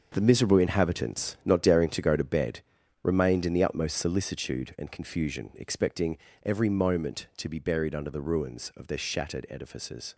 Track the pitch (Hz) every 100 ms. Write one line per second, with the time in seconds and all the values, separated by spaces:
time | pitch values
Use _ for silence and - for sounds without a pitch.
0 | _ - 107 120 107 95 90 104 87 87
1 | 60 - - - - 87 98 85 82 -
2 | 80 76 69 80 58 - _ _ _ _
3 | 90 92 92 92 87 87 95 - 80 -
4 | 85 95 - 78 - 65 64 - 73 -
5 | 82 85 76 67 50 - - - - -
6 | 82 80 - _ - 104 110 98 92 87
7 | 76 - - - - 78 78 80 80 76
8 | 71 71 71 82 65 60 - - 67 73
9 | - - 71 67 - 67 - 65 - 57
10 | -